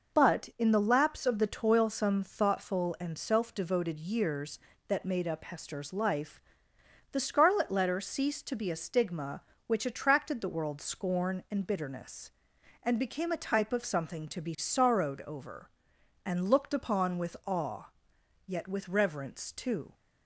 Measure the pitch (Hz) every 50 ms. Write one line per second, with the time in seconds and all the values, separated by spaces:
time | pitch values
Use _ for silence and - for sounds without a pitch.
0 | _ _ _ 302 285 202 165 - - - _ - 233 226 220 214 208 208 240 262
1 | 294 311 - - - 262 233 202 214 208 - - - 220 226 233 226 220 - -
2 | 220 202 196 196 190 - - - 214 202 196 - - - 202 185 180 175 170 -
3 | 180 170 160 - - - 220 226 226 - _ - 180 165 190 175 170 165 160 156
4 | 156 180 220 233 208 165 147 143 147 151 - - - - _ _ _ - 202 185
5 | - 180 185 180 170 170 160 - - - 180 - - - 156 143 143 - - 196
6 | 220 214 165 147 151 - - - _ _ _ _ _ _ _ _ _ _ - -
7 | _ _ - 277 - - - - 302 359 415 403 - - 190 196 185 180 180 190
8 | - - - - 269 285 285 - - - 277 202 220 180 160 160 - - - 247
9 | 233 180 175 160 139 139 143 170 _ _ _ _ _ - 226 220 - 254 - -
10 | - 277 277 294 - - 294 226 202 180 160 165 156 151 147 147 - - - -
11 | - 180 180 180 175 185 185 185 - _ 208 202 185 - 208 160 156 135 135 110
12 | - - - - - - _ _ _ _ _ _ _ - - _ - 240 247 214
13 | 262 - - 294 339 339 339 330 - - 240 220 208 - 247 240 - - - 175
14 | 165 - 180 160 156 151 - 185 151 170 160 - - - - 269 254 247 240 202
15 | 160 143 139 - - - 151 139 - 120 82 - - - _ _ _ _ _ _
16 | _ _ _ _ _ 196 180 180 180 196 247 277 - - - 269 - - 214 190
17 | 185 180 180 175 175 170 - - _ - 190 175 151 123 107 - - - _ _
18 | _ _ _ _ _ _ _ _ _ - 185 170 - 185 190 196 - 185 180 208
19 | 208 185 151 143 139 123 - - - - - - - 254 233 165 - - - _
20 | _ _ _ _ _